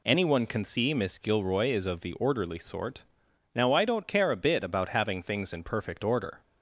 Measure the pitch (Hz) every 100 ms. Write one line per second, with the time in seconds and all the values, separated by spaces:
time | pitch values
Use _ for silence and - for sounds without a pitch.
0 | 110 127 175 135 113 113 101 - 123 151
1 | 95 - 110 107 92 95 127 113 92 85
2 | 87 - 127 131 85 85 - 87 104 -
3 | _ _ _ _ _ 120 123 147 214 226
4 | - 202 185 107 143 165 87 95 92 113
5 | 107 92 - 104 95 85 - 110 - 85
6 | 104 120 - - _ _